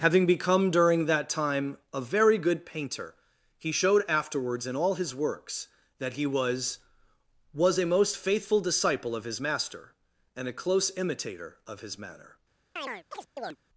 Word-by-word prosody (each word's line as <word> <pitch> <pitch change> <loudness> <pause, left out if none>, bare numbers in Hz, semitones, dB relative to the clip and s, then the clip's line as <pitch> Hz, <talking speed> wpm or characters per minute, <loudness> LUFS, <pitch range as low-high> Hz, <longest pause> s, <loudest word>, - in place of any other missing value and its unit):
Having 180 +3 +6
become 185 +2 +4
during 170 -1 +5
that 155 -2 +1
time 140 -2 -1 0.2
a 135 - -4
very 215 - +4
good 170 0 0
painter, 150 -6 -7 0.5
he 160 - -4
showed 195 +6 +4
afterwards 140 -6 -1
in 130 0 -5
all 180 +7 +1
his 180 -7 -4
works 145 +4 -5 0.3
that 130 -1 -5
he 145 +3 -3
was 130 -2 -1 0.7
was 180 +4 +3
a 185 - +2
most 195 +4 +3
faithful 205 +2 +1
disciple 135 -9 +1
of 115 0 -8
his 115 -2 -5
master - - -3 0.5
and 130 0 -6
a 125 - -6
close 190 +4 +1
imitator 465 - -6
of - - -13
his - - -9
manner. - - -17
165 Hz, 150 wpm, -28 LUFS, 135-185 Hz, 0.7 s, Having